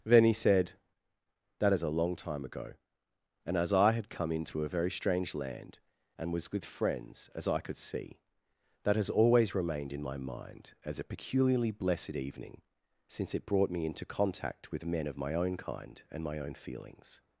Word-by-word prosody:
Then 115 Hz, 0 st, +10 dB
he 115 Hz, 0 st, +7 dB
said: 95 Hz, -5 st, +4 dB, 0.9 s
That 100 Hz, -1 st, +5 dB
is 90 Hz, -4 st, +1 dB
a 75 Hz, -1 st, -1 dB
long 85 Hz, +2 st, +1 dB
time 75 Hz, -4 st, -5 dB
ago, 65 Hz, -, -9 dB, 0.7 s
and 90 Hz, -, -2 dB
as 85 Hz, +2 st, +2 dB
I 100 Hz, +2 st, +8 dB
had 115 Hz, -2 st, -3 dB
come 80 Hz, -2 st, -3 dB
into 80 Hz, -1 st, -2 dB
a 75 Hz, -, -2 dB
very 90 Hz, 0 st, 0 dB
strange 90 Hz, -1 st, 0 dB
land, 65 Hz, -4 st, -7 dB, 0.4 s
and 85 Hz, +1 st, -4 dB
was 85 Hz, 0 st, -3 dB
with 100 Hz, -1 st, -3 dB
friends, -, -, -3 dB
as -, -, -2 dB
I -, -, +2 dB
could -, -, -8 dB
see, -, -, -4 dB, 0.6 s
that 105 Hz, -, +3 dB
has 105 Hz, -2 st, +1 dB
always 115 Hz, -2 st, +6 dB
remained 75 Hz, -7 st, -2 dB
in 70 Hz, -, -5 dB
my 70 Hz, -1 st, -5 dB
mind 65 Hz, -2 st, -10 dB
as -, -, -5 dB
a -, -, -8 dB
peculiarly 130 Hz, -3 st, +2 dB
blessed 95 Hz, -5 st, 0 dB
evening, 70 Hz, +1 st, -7 dB, 0.4 s
since -, -, -3 dB
it -, -, -4 dB
brought 100 Hz, -1 st, +3 dB
me 85 Hz, -2 st, -2 dB
into 80 Hz, -1 st, -4 dB
contact 100 Hz, -2 st, -2 dB
with 85 Hz, -, -5 dB
men 85 Hz, -2 st, -1 dB
of 70 Hz, -2 st, -6 dB
my 70 Hz, +3 st, -2 dB
own 90 Hz, +2 st, +1 dB
kind -, -, -9 dB
and 80 Hz, -, -7 dB
my 75 Hz, -1 st, -4 dB
own 70 Hz, -1 st, -7 dB
feelings. 65 Hz, -, -11 dB
85 Hz, 190 wpm, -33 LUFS, 75-100 Hz, 0.9 s, Then